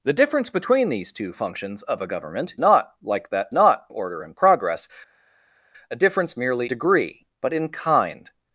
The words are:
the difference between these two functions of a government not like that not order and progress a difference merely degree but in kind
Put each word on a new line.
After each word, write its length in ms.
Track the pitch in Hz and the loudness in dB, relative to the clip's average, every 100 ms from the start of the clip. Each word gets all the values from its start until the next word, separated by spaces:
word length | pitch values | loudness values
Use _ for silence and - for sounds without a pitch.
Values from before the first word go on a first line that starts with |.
the 100 | - | -2
difference 360 | 147 285 294 240 | 2 2 2 -4
between 400 | 185 - 262 226 | -6 0 2 2
these 220 | 110 90 | -2 -6
two 200 | - 98 | -8 -8
functions 520 | - 101 - 98 101 | -6 -6 -6 -10 -10
of 180 | - 110 | -6 -6
a 60 | 95 | -4
government 480 | 90 - 95 175 - | -8 -6 -8 -8 2
not 340 | 180 175 - _ | 4 4 2 _
like 260 | - 101 - | -4 -4 -2
that 240 | 98 - | -4 -2
not 340 | 147 202 117 _ | 4 4 4 _
order 360 | - 92 85 | -8 -8 -8
and 120 | 82 | -12
progress 540 | - 190 165 90 82 - - - _ _ _ _ _ _ - _ | 2 4 4 0 -4 -8 -14 -20 _ _ _ _ _ _ -20 _
a 60 | 123 | 0
difference 400 | 185 190 170 - | 0 2 -4 -4
merely 340 | 127 123 123 | -2 -2 -4
degree 600 | 120 170 185 85 - _ _ | -2 2 2 0 -8 _ _
but 140 | 131 | -4
in 160 | 160 156 | -4 -6
kind 600 | - 165 147 90 73 - _ _ | -6 2 2 2 -6 -20 _ _